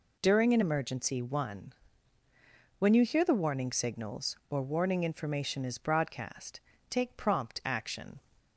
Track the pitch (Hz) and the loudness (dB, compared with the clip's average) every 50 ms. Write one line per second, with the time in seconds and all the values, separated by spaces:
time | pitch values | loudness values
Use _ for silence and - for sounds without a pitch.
0 | _ _ _ _ - 185 202 220 226 240 240 226 202 165 151 143 131 - 127 127 | _ _ _ _ 4 4 6 6 6 6 6 4 4 4 2 0 -2 -4 -6 -4
1 | - - 139 123 120 123 143 147 135 110 101 95 - 123 - _ _ - _ _ | -4 -2 -2 -2 -2 -2 -2 -2 -2 -4 -6 -10 -14 -16 -20 _ _ -20 _ _
2 | _ _ _ _ _ _ _ _ _ _ - _ _ _ _ _ 196 208 220 240 | _ _ _ _ _ _ _ _ _ _ -20 _ _ _ _ _ 4 6 8 6
3 | 247 - - 311 349 359 294 202 165 151 139 135 127 127 - - - 123 107 117 | 6 6 4 2 4 4 2 2 2 0 0 -2 -4 -4 -2 -2 -2 -2 -4 -4
4 | 113 101 120 135 139 - - _ _ _ 151 139 131 135 151 165 180 190 185 180 | -8 -8 -8 -8 -8 -8 -8 _ _ _ -4 -4 -4 -2 -2 0 0 0 0 0
5 | 170 165 156 - - 151 147 143 135 - - 139 131 127 120 - _ - 156 160 | 0 -2 -4 -4 -4 -4 -2 -2 -4 -4 -4 -4 -4 -6 -6 -6 _ 0 0 0
6 | 160 - - - 113 - - - - - - - _ _ _ _ _ _ - 247 | 0 -2 -4 -10 -10 -10 -12 -14 -16 -16 -18 -18 _ _ _ _ _ _ -4 -2
7 | 254 240 _ - - 214 190 147 117 113 - - _ 135 127 113 - - - - | -2 -4 _ -4 0 0 0 0 -2 -6 -12 -8 _ -4 -4 -4 -6 -8 -10 -10
8 | - - - - _ _ _ _ _ _ _ | -12 -14 -16 -18 _ _ _ _ _ _ _